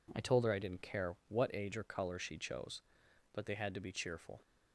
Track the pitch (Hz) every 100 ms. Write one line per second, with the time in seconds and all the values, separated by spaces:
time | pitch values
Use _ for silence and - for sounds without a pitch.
0 | - - - 127 117 101 98 90 - 107
1 | 90 90 _ 107 127 101 101 90 82 -
2 | 92 90 - 78 - 64 - - _ _
3 | - - _ - 104 101 104 98 95 -
4 | - 82 - - _ _ _